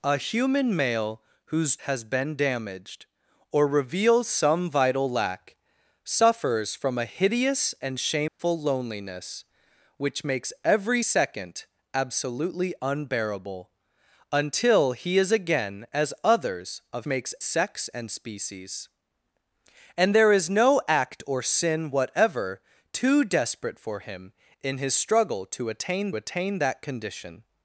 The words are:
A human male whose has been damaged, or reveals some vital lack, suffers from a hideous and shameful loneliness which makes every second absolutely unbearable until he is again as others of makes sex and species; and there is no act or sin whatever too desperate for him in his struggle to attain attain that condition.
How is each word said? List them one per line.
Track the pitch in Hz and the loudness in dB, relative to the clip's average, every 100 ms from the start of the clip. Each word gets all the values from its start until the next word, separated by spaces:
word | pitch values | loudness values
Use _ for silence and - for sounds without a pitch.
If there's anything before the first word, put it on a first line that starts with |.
A | 143 143 | 0 0
human | - 220 262 277 262 | 0 0 2 2 2
male | 175 131 113 110 110 _ _ | 2 2 0 -2 -6 _ _
whose | _ 156 156 - | _ -2 0 -2
has | - 135 110 | -4 -4 -2
been | 131 139 143 | -2 -2 0
damaged, | 139 123 107 95 92 - - _ _ _ _ | 0 0 -4 -10 -14 -18 -20 _ _ _ _
or | 147 147 | 2 4
reveals | 147 127 170 220 233 226 | 4 0 2 4 4 2
some | - 147 170 175 | 2 2 2 2
vital | 139 131 131 135 | 2 2 2 0
lack, | 123 98 92 - _ _ _ _ _ - | 0 -2 -4 -14 _ _ _ _ _ -6
suffers | - 226 226 139 113 104 | 4 4 4 0 0 -2
from | - 135 123 | -2 -2 -2
a | |
hideous | 117 - 190 240 262 269 - - | -4 0 0 2 0 0 -4 -4
and | 135 127 | -6 -4
shameful | - 151 151 _ 175 170 | -2 -2 -2 _ -2 0
loneliness | 147 135 120 107 98 92 - - - _ _ _ _ _ | 0 0 -2 -6 -8 -10 -12 -14 -16 _ _ _ _ _
which | 139 - | -4 -2
makes | 143 131 - - | -4 -4 -4 -2
every | - 208 196 240 | 2 2 2 0
second | - 185 143 107 90 - - _ _ | 2 0 0 -2 -10 -14 -20 _ _
absolutely | 135 131 - 131 120 175 170 185 - | -4 -2 -4 -4 -2 -4 -2 -4 -2
unbearable | 131 143 143 123 110 101 95 92 90 _ _ _ _ _ _ | -4 -4 -2 -2 -2 -4 -8 -12 -14 _ _ _ _ _ _
until | 143 147 - 240 208 135 | -2 0 0 4 6 4
he | 123 180 185 | 0 0 2
is | 190 | 4
again | 214 170 151 101 101 117 | 0 2 -2 -2 -8 -6
as | 147 151 - | -2 -2 0
others | 208 226 127 92 90 - _ | 4 4 2 -6 -10 -14 _
of | 127 | -10
makes | 127 131 - - | -4 -4 -4 -10
sex | - 160 190 - - | -4 -2 -2 -6 -10
and | 120 113 | -10 -10
species; | - 117 101 - 95 95 - - _ _ _ _ _ _ _ _ _ - - | -12 -12 -10 -10 -10 -12 -14 -16 _ _ _ _ _ _ _ _ _ -12 0
and | 190 | 4
there | 208 220 | 6 6
is | 202 165 | 6 4
no | 202 247 285 - | 4 6 6 4
act | 151 127 - - | 0 0 -8 -6
or | 131 | -4
sin | - - 170 160 156 | -2 0 0 0 0
whatever | 135 127 156 214 131 95 95 _ _ _ | 0 0 2 2 2 -6 -8 _ _ _
too | - 254 294 | -2 2 2
desperate | 226 160 117 - 123 - | 2 0 0 -4 -8 -8
for | - 104 | -10 -10
him | 113 92 92 _ _ _ | -10 -12 -14 _ _ _
in | 135 135 | -6 -2
his | 135 | -2
struggle | - - 220 202 101 | -2 2 2 2 -2
to | 95 - 117 | -6 -6 -4
attain | 110 - 185 202 | -4 -4 -2 -2
attain | 110 - 175 190 196 | -4 -6 -4 -4 0
that | 139 - | -2 -2
condition. | - 127 104 - 90 85 _ _ | -8 -6 -8 -10 -14 -16 _ _